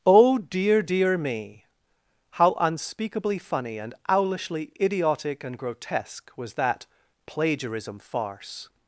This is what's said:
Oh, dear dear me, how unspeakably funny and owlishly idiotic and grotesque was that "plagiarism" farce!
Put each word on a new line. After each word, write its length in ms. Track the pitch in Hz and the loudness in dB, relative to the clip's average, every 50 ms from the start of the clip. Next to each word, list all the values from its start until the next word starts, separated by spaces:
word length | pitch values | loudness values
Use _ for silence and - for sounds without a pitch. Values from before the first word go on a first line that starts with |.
| _ | _
Oh, 340 | 185 190 208 240 254 262 247 | 10 10 10 10 8 6 2
dear 420 | 180 131 - 185 190 208 214 220 | -2 -4 -2 0 2 4 2 2
dear 340 | 190 151 180 185 190 185 185 | 2 0 0 2 2 2 2
me, 500 | 175 151 139 120 110 107 101 104 98 _ _ _ _ _ _ _ _ _ _ _ _ _ _ | 0 -2 -2 -4 -4 -6 -10 -16 -20 _ _ _ _ _ _ _ _ _ _ _ _ _ _
how 240 | - - 175 180 - - | 0 4 4 4 4 2
unspeakably 800 | 175 160 165 156 - - - - 220 214 - 214 185 208 202 | -2 -2 -2 -4 -8 -12 -8 -8 -8 -6 -6 -4 -4 -4 -4
funny 400 | 175 - - 175 135 123 117 110 | -4 -6 -4 -4 -4 -4 -6 -8
and 160 | 107 107 117 - _ _ - | -8 -10 -10 -12 _ _ 0
owlishly 640 | 190 196 202 190 190 180 - - 165 156 160 - _ - | 2 2 2 0 -4 -6 -8 -8 -8 -8 -8 -10 _ -2
idiotic 640 | 190 190 202 185 165 156 147 - - 147 143 - - | 0 0 0 2 0 0 0 0 -4 -8 -8 -6 -8
and 120 | 127 123 | -12 -10
grotesque 760 | 113 135 123 117 _ - - 175 127 - - - - _ - _ | -8 -8 -8 -8 _ -10 -6 -4 -6 -6 -6 -16 -20 _ -18 _
was 200 | - 123 107 - | -12 -12 -8 -4
that 320 | - 135 123 - - - _ _ _ _ _ _ _ _ | -2 0 0 0 -2 -8 _ _ _ _ _ _ _ _
"plagiarism" 720 | - - 151 156 160 151 131 139 117 113 110 104 107 104 101 | -10 -4 -2 0 0 0 -2 -4 -6 -6 -6 -8 -8 -12 -12
farce! 720 | - _ - 123 110 101 98 101 - - - - - - _ _ _ | -14 _ -4 -4 -4 -4 -8 -12 -16 -16 -16 -16 -18 -20 _ _ _